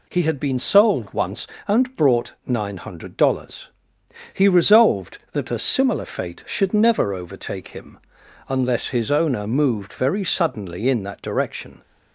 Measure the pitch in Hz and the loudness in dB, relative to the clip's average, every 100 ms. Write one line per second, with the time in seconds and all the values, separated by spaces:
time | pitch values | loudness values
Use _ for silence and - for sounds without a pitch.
0 | _ 180 160 143 143 127 - 202 226 151 | _ 0 0 0 -2 -2 6 6 6 0
1 | 104 104 90 101 - - - 220 254 - | -2 -2 -2 -4 -12 -12 0 2 0 2
2 | 147 120 - _ - 120 101 98 110 87 | 4 4 -2 _ -4 -2 -2 -6 -8 -10
3 | 92 - 143 90 76 - - _ _ _ | -12 0 2 2 -8 -18 -18 _ _ _
4 | _ - - - 196 180 151 214 214 101 | _ -20 -18 2 4 4 6 6 6 2
5 | 90 - _ 151 131 113 - - 269 147 | -6 -16 _ -6 -4 -4 -2 0 0 0
6 | 92 - 90 85 - - 185 208 226 220 | -6 -6 -6 -8 -10 -2 0 4 2 2
7 | 107 92 87 95 - 98 - 87 80 - | 0 -2 -8 -10 -8 -8 -8 -14 -14 -20
8 | _ _ - - - 131 123 120 - 123 | _ _ -20 -20 -4 0 2 0 0 -2
9 | 110 147 165 110 104 131 143 110 98 - | 0 0 0 -2 -2 0 2 0 -6 -4
10 | 131 208 180 - 165 117 95 90 120 120 | -2 -2 -4 -2 -2 -2 -8 -2 0 0
11 | 98 - - 110 135 - - - _ _ | -2 -8 -4 -2 -4 -8 -14 -18 _ _
12 | _ | _